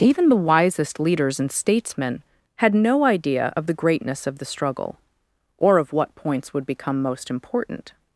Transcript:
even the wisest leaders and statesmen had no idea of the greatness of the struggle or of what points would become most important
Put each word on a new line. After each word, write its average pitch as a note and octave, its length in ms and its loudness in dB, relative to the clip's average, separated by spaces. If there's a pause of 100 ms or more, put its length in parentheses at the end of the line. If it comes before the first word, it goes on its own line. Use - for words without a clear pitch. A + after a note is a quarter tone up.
even D4+ 280 4
the B3+ 60 6
wisest E3 640 2
leaders D3+ 400 0
and C3+ 120 -2
statesmen C3+ 720 -4 (320)
had A3 180 4
no A#3 320 2
idea C#3+ 480 0
of D#3 140 -4
the E3+ 80 -2
greatness D#3+ 540 -2
of C#3 100 -6
the C#3+ 80 -10
struggle B2 540 -6 (580)
or F#3+ 220 4
of D3 120 -2
what D3 240 -2
points - 380 -4
would C3+ 140 -4
become C3+ 340 -4
most C3 300 -6
important - 640 -6 (200)